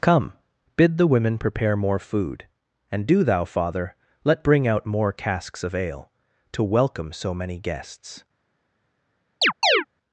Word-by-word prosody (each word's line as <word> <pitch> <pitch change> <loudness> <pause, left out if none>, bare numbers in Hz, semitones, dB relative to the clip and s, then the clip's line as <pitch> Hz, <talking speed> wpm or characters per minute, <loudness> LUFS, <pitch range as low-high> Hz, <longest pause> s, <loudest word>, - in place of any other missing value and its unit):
Come, 170 -4 +4 0.4
bid 165 0 +5
the 175 - +5
women 115 -7 +3
prepare 110 -2 -1
more 100 -1 0
food; 100 -4 -5 0.5
and 100 +1 -4
do 185 - +5
thou, 85 - +1
father, 90 +1 -4 0.3
let 155 +2 +2
bring 145 -3 +4
out 110 -2 +1
more 105 -2 -1
casks 95 -4 -6
of 90 0 -5
ale, 85 -7 -6 0.4
to - - -1
welcome 105 - 0
so 95 0 -5
many 90 -1 -7
guests!" - - -10
105 Hz, 135 wpm, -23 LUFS, 90-130 Hz, 0.5 s, bid